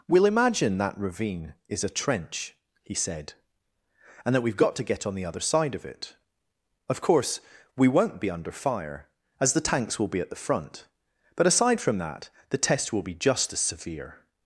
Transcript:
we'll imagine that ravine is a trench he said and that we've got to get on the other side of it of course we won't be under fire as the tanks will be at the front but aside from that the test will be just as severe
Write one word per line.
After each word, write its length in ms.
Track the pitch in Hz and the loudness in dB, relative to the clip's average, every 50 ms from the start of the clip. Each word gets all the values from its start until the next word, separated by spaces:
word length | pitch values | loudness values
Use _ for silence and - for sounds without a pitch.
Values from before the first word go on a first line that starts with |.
| _ | _
we'll 180 | - 165 180 196 | 4 6 6 6
imagine 520 | 202 208 233 247 247 220 - 160 113 95 | 6 4 4 2 2 2 2 0 0 2
that 200 | 95 101 98 - | 0 0 -2 -2
ravine 560 | - 101 95 85 - 113 107 92 85 80 78 - _ _ | -4 -6 -6 -4 -4 -4 -4 -4 -6 -10 -12 -14 _ _
is 160 | - 101 98 - | -8 -4 -4 -4
a 60 | 95 | -4
trench 640 | - - - - 131 95 78 - - - - - _ _ _ _ _ _ _ | -4 -2 -2 0 -2 -2 -4 -8 -10 -10 -12 -12 _ _ _ _ _ _ _
he 100 | - 101 | -8 -6
said 400 | - - 98 85 78 76 - - _ _ _ _ _ _ _ _ _ _ _ _ _ _ - - - - | -4 -4 -4 -6 -8 -10 -14 -18 _ _ _ _ _ _ _ _ _ _ _ _ _ _ -20 -20 -6 -2
and 80 | 120 127 | 2 2
that 80 | 131 | 2
we've 160 | 117 117 104 | 2 0 4
got 180 | - 156 - - | 4 2 2 4
to 60 | - 120 | -4 -2
get 220 | - 107 - - | -2 -2 -2 -2
on 100 | 104 95 | -6 -4
the 100 | 95 92 | -4 -6
other 140 | 85 85 90 | -6 -6 -4
side 360 | - - - 160 160 143 110 | -2 0 2 2 2 0 -4
of 100 | 90 - | -8 -10
it 300 | 67 - _ - - - _ _ _ _ _ _ _ _ _ _ _ _ _ _ - | -12 -12 _ -14 -16 -16 _ _ _ _ _ _ _ _ _ _ _ _ _ _ -4
of 120 | 131 - | -4 0
course 380 | - - 175 143 113 - - - _ - - - _ _ _ | 4 4 4 4 4 0 -6 -8 _ -18 -20 -20 _ _ _
we 100 | 127 131 | 4 4
won't 320 | 127 131 170 214 190 - 90 | 6 6 4 2 2 -2 -4
be 100 | 107 95 | -4 -4
under 220 | 87 85 80 85 | -4 -4 -8 -8
fire 560 | - - - 139 123 101 80 76 71 71 - _ _ _ _ _ _ _ | -10 -4 -4 -2 -2 -2 -6 -8 -10 -12 -14 _ _ _ _ _ _ _
as 140 | 139 131 - | 2 2 2
the 80 | 160 | 2
tanks 380 | 156 - 180 139 117 - - - | 2 2 0 0 0 -2 -2 -2
will 80 | 107 | -2
be 120 | 95 - 92 | 0 0 -2
at 100 | 82 - | -2 -4
the 60 | - | -8
front 520 | - - - 139 95 76 - - - - _ _ _ _ _ _ _ _ _ _ | -10 -2 -2 -2 -2 -2 -8 -16 -20 -20 _ _ _ _ _ _ _ _ _ _
but 120 | - - | 2 4
aside 320 | 277 269 - 240 247 240 226 | 4 6 6 4 4 2 2
from 180 | - 147 110 92 | 2 0 0 0
that 300 | 85 78 71 - - - _ - _ _ | -4 -6 -8 -12 -16 -20 _ -20 _ _
the 80 | - | -2
test 340 | 135 - - 151 135 - - | -2 2 2 2 0 0 -2
will 120 | 117 104 90 | -2 -2 -2
be 100 | 92 87 | -4 -8
just 400 | 82 - 131 123 - - - - | 2 2 2 4 2 -2 -4 -2
as 60 | - | -4
severe 600 | - - - 82 - 85 80 73 65 64 - - _ _ _ _ _ | -4 -4 -4 -6 -10 -8 -8 -8 -10 -12 -14 -20 _ _ _ _ _